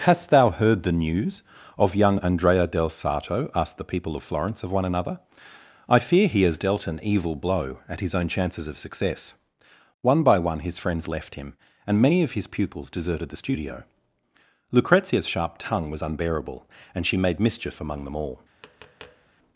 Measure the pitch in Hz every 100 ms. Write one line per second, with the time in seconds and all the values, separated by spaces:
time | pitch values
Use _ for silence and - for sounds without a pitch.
0 | - 170 - 143 120 - 110 104 92 85
1 | 80 85 160 - _ - - - 98 101
2 | 101 98 90 90 90 92 85 85 80 -
3 | 71 73 - 101 151 87 78 - - 90
4 | - 73 - 80 87 113 92 95 92 87
5 | 90 180 _ _ - - - _ - 123
6 | - 175 202 104 90 82 95 101 - 80
7 | 107 101 82 73 87 92 67 65 - 82
8 | 95 92 87 - 92 - 76 73 82 -
9 | 95 - - - _ _ _ _ _ _
10 | 123 151 143 98 85 78 87 - 92 85
11 | 80 78 - - 71 - _ _ - 104
12 | 131 180 151 104 - - 95 - 69 90
13 | 82 82 73 - - 131 71 60 - _
14 | _ _ _ _ _ _ _ 120 117 185
15 | 190 107 - 90 82 - - 104 78 78
16 | 80 78 85 80 69 65 _ - - 92
17 | 87 95 92 85 110 - - - 78 73
18 | 69 73 73 64 _ _ - _ - _
19 | - _ _ _ _